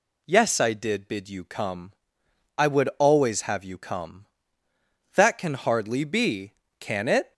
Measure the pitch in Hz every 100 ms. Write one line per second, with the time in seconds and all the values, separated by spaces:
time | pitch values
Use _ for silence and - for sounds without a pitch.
0 | _ _ - 190 226 - 117 107 110 101
1 | 98 107 95 98 87 - 101 90 90 _
2 | _ _ _ _ _ - 147 139 131 -
3 | 143 151 127 101 - 101 92 92 - 95
4 | 82 87 104 _ _ _ _ _ _ _
5 | _ - 220 - 175 135 - 117 104 127
6 | 147 175 226 101 98 _ _ _ - 104
7 | 117 226 -